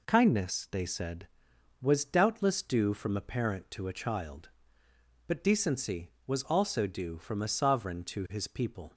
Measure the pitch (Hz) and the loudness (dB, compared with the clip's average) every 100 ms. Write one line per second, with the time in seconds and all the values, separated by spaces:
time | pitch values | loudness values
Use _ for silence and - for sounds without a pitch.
0 | - 226 240 113 90 - - 98 87 - | 4 6 6 6 0 -6 -6 -4 -4 -4
1 | 85 85 - _ _ _ _ _ 127 143 | -6 -6 -14 _ _ _ _ _ 2 2
2 | - 175 208 220 196 - - 123 104 101 | 4 4 4 4 0 0 0 2 2 0
3 | 110 101 - 123 113 95 - - 92 - | -2 -2 -2 -2 -2 -2 -8 -8 -8 -4
4 | - 107 78 71 - _ _ _ _ _ | -4 -4 -6 -12 -18 _ _ _ _ _
5 | _ _ - 151 196 208 180 131 - 87 | _ _ -6 0 2 2 2 -2 -2 -6
6 | 90 _ - 135 - 175 202 - 101 98 | -8 _ -4 -4 0 0 2 0 -2 -2
7 | 87 82 - 104 107 - 139 135 95 87 | -6 -8 -6 -4 -4 0 2 2 0 -6
8 | 87 104 92 104 - - 123 - 78 | -6 -6 -6 -6 -8 -4 -6 -6 -14